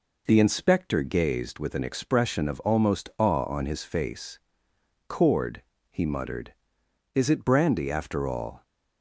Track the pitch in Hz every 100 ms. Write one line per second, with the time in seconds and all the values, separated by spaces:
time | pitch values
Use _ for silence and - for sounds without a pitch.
0 | _ _ - 110 107 - - 185 _ 90
1 | 67 90 80 62 62 - 73 - 64 -
2 | - 127 117 - 73 69 104 110 107 95
3 | - - 107 76 60 71 69 78 - 87
4 | 65 - - - _ _ _ _ _ _
5 | _ - 160 87 62 - _ _ _ -
6 | 80 69 64 60 60 _ _ _ _ _
7 | _ 135 120 160 - 135 165 92 69 76
8 | - 73 69 60 57 50 _ _ _ _